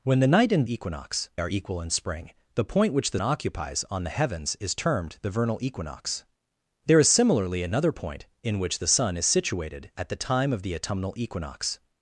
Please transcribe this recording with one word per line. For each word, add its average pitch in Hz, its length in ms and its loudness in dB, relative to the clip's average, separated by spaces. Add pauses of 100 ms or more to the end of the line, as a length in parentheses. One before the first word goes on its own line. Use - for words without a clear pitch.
When 131 160 4
the 131 80 6
night 208 240 6
and 160 160 4
equinox 87 720 -6
are 85 120 -2
equal 90 320 -2
in 85 80 -6
spring, 82 400 -4 (280)
the 113 80 2
point 202 280 2
which 139 180 0
the 95 100 -2
occupies 92 720 -4
on 95 120 -2
the 82 60 -4
heavens 98 500 -4
is 98 140 -6
termed 90 480 -2
the 104 80 -4
vernal 113 320 0
equinox. 82 640 -8 (640)
There 160 120 8
is 143 80 8
similarly 101 540 4
another 123 320 0
point - 320 -10 (160)
in 104 180 -2
which 90 200 -2
the 87 80 -2
sun 101 280 2
is 85 120 -2
situated 78 680 -2
at - 140 -6
the 98 80 -4
time 135 340 0
of 101 120 -2
the 92 120 -4
autumnal 95 420 -4
equinox. 85 640 -6 (200)